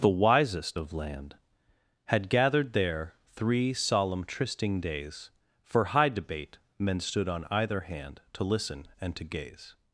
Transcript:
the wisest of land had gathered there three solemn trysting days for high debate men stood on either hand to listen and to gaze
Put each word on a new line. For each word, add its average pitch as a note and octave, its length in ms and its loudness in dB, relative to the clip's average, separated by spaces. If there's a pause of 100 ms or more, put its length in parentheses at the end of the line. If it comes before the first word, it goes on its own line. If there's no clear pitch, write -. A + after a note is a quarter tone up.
the G#2+ 80 8
wisest G2+ 680 4
of D#2 160 -6
land D2 420 -6 (680)
had G2 240 0
gathered C3+ 420 2
there E2+ 440 0 (140)
three A#2+ 440 0
solemn F#2+ 520 0
trysting G#2 540 -2
days D2 520 -6 (320)
for A2+ 220 2
high D3 240 4
debate E2 480 -6 (200)
men G2 220 0
stood F#2 300 -2
on E2+ 200 -4
either G#2 300 0
hand D2 400 -10 (140)
to - 100 -4
listen F#2+ 460 -2 (100)
and F2+ 160 -4
to - 80 -10
gaze D2+ 520 -10 (180)